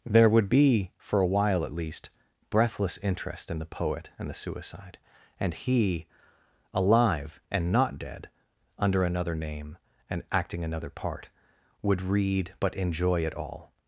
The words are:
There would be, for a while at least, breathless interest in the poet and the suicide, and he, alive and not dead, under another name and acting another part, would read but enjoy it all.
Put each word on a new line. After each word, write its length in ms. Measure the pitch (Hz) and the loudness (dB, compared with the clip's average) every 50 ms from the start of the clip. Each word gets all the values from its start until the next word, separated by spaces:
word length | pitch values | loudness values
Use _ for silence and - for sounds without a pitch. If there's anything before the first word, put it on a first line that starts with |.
| _ | _
There 240 | - 98 113 113 110 | 4 6 6 8 8
would 200 | 107 113 104 95 | 6 4 4 4
be, 420 | 123 139 147 139 123 107 92 - _ | 4 4 6 6 4 2 0 -4 _
for 220 | _ - - - 101 | _ -6 0 2 2
a 80 | 92 | 2
while 360 | 90 95 101 104 104 95 90 78 | 4 2 2 2 2 2 0 0
at 100 | 60 73 | -2 -4
least, 360 | 85 82 80 78 - - - _ _ _ _ _ _ _ _ | -6 -4 -4 -6 -8 -10 -12 _ _ _ _ _ _ _ _
breathless 480 | - 110 117 113 - - 101 92 - - | 2 2 2 2 0 -2 -2 -2 -2 -2
interest 520 | 98 101 90 - - 78 82 - - - | -2 -4 -2 -2 -6 -10 -8 -10 -8 -8
in 80 | 82 80 | -6 -6
the 60 | 80 | -6
poet 440 | - - - 87 78 76 78 80 - _ | -8 -6 -4 -4 -4 -4 -4 -8 -14 _
and 120 | - 90 76 | -10 -10 -8
the 40 | 73 | -6
suicide, 640 | - - 90 82 80 80 - - 95 95 92 - - _ _ _ - - _ _ _ | -6 -6 -6 -8 -6 -8 -8 -8 -10 -14 -16 -18 -20 _ _ _ -20 -20 _ _ _
and 140 | 107 90 82 | -4 -4 -4
he, 540 | - - 127 131 123 107 95 87 82 - _ _ _ _ _ _ _ _ _ _ _ _ _ - | -4 -2 0 2 2 2 2 0 -2 -6 _ _ _ _ _ _ _ _ _ _ _ _ _ -2
alive 640 | 98 92 95 113 117 120 107 82 73 71 73 - - _ _ | 0 4 4 6 6 4 2 0 -2 -4 -10 -12 -16 _ _
and 220 | 90 90 85 87 | -2 -2 0 2
not 280 | 95 120 135 - - - | 2 2 0 0 -2 -8
dead, 300 | - 67 - - - - _ _ _ _ _ _ _ _ _ - | -10 -10 -10 -12 -14 -18 _ _ _ _ _ _ _ _ _ -2
under 240 | 104 98 92 95 90 | 0 2 2 2 2
another 320 | 87 87 90 87 85 82 | 2 0 -2 -2 -2 -2
name 420 | 80 78 78 76 76 73 73 80 - _ _ _ _ _ _ | -4 -4 -6 -6 -8 -10 -12 -14 -16 _ _ _ _ _ _
and 140 | 92 87 - _ | -6 -6 -4 _
acting 320 | - 92 87 - - 87 85 | -2 -2 -2 -2 -6 -4 -4
another 260 | 82 80 80 80 73 | -4 -4 -4 -6 -8
part, 400 | _ - - 87 78 - - - _ _ _ _ _ _ _ _ _ _ | _ -6 -6 -6 -6 -6 -12 -18 _ _ _ _ _ _ _ _ _ _
would 200 | - 101 98 90 | 0 0 0 2
read 520 | 92 92 101 101 101 98 95 95 92 - - _ | 2 0 2 2 2 2 0 0 -2 -4 -4 _
but 160 | - 90 - | -2 -2 -2
enjoy 500 | - 92 87 80 80 90 90 90 85 82 | -2 -2 -2 0 2 2 2 2 2 0
it 100 | 78 - | -2 -4
all. 360 | 76 78 69 67 - - _ _ _ _ | -6 -8 -8 -10 -14 -16 _ _ _ _